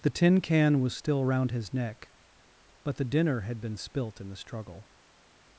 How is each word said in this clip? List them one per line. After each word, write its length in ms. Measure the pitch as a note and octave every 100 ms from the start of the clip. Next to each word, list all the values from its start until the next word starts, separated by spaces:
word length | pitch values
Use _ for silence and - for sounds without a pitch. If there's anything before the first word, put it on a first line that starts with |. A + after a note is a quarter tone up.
The 60 | D3
tin 320 | - E3+ F#3
can 380 | - D#3+ D3+ C#3+
was 180 | B2+ -
still 260 | - C#3+
round 280 | C3 C3 B2+
his 220 | A#2+ G#2+
neck, 360 | - A#2+ A2 - _ _ _ _ _ _ _
but 100 | D3+
the 100 | -
dinner 360 | C3 D3 E3 B2
had 180 | G2+ A#2
been 160 | A2
spilt 460 | G#2+ - C#3+ A#2 -
in 80 | G2
the 80 | F#2+
struggle. 520 | - A2+ G2+ F2 - _ _ _ _ _ _